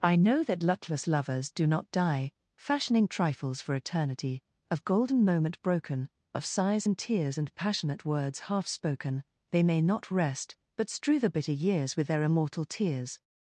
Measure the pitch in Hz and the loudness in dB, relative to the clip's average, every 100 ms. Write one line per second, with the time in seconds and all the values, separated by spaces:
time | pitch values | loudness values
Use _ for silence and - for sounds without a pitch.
0 | 175 175 190 277 320 175 170 185 - 151 | 4 6 6 4 0 0 0 0 -4 -4
1 | - 151 139 131 135 - 156 156 - 185 | 0 -2 0 -4 -4 0 0 0 -2 -2
2 | 175 139 135 _ _ _ - 285 - 233 | 0 0 -4 _ _ _ -4 -2 2 2
3 | 208 - 165 135 135 131 - 135 - 170 | 2 2 0 0 -4 -6 -4 -4 -2 -2
4 | 147 131 135 131 _ _ _ 156 - 196 | -2 -2 -6 -6 _ _ _ -6 0 0
5 | 247 262 196 170 156 - 185 175 - 131 | 2 4 4 4 0 -2 -2 -2 -2 -6
6 | 131 _ _ - - - 190 214 208 190 | -6 _ _ -8 -4 0 2 2 0 -2
7 | - 214 143 139 147 - 196 208 151 143 | -2 0 0 -2 -4 -2 -4 -2 -2 -4
8 | 151 147 139 135 - 202 180 - 165 139 | -2 -2 -2 -6 -4 -4 -4 -4 -4 -2
9 | 139 135 - _ _ 175 170 165 160 208 | -4 -4 -6 _ _ 2 4 4 2 0
10 | - 185 156 131 - - _ - 226 - | -2 0 0 -2 -10 -16 _ -6 -6 -2
11 | - 294 226 160 147 143 180 185 135 - | 0 2 2 0 -2 0 2 0 0 -2
12 | 147 156 151 165 151 - 151 - 196 131 | 0 2 2 2 0 -4 -6 -2 -2 -2
13 | 123 - _ _ | -6 -12 _ _